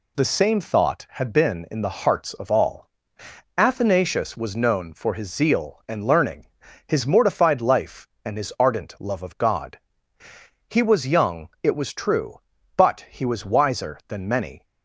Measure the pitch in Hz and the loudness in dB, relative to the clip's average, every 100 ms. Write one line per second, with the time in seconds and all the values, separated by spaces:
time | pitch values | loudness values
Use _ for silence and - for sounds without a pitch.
0 | _ - 131 - 208 214 - 107 78 - | _ -4 -2 2 2 2 0 2 2 -2
1 | - - 123 123 156 85 85 110 101 - | -14 -8 0 2 2 -2 -8 -6 -6 0
2 | - 101 - - 101 110 95 - _ _ | 0 0 -4 -12 0 2 2 -4 _ _
3 | _ _ - - _ - 226 254 233 185 | _ _ -20 -20 _ 0 0 2 2 4
4 | 180 - - - 110 101 120 98 85 - | 2 -2 -4 -6 -6 0 0 0 -4 -6
5 | 113 101 98 - 156 107 76 - - 110 | -6 -6 -8 -2 0 0 -2 -14 -12 -6
6 | 107 165 120 - - _ - - - 147 | 2 2 2 -6 -20 _ -20 -20 -4 -2
7 | 127 190 220 - 170 135 117 127 82 - | 2 4 2 2 2 2 2 2 0 -16
8 | - _ 110 107 101 - 131 110 82 - | -20 _ -10 -8 -10 0 2 2 -10 -12
9 | 98 95 87 - 117 90 67 - _ _ | -8 -6 -8 -2 0 0 -6 -18 _ _
10 | _ _ - - - _ _ 226 226 202 | _ _ -20 -20 -20 _ _ 0 2 2
11 | 127 165 110 82 80 _ 156 143 139 - | 2 2 2 -2 -14 _ -2 -2 -6 -6
12 | - 139 62 - _ _ _ - 180 - | -2 -2 -2 -14 _ _ _ 2 2 2
13 | - - 127 113 98 120 143 123 80 76 | -16 -6 -4 -4 0 2 2 -2 -8 -12
14 | _ 104 95 123 78 73 _ _ | _ -8 -2 -2 -4 -12 _ _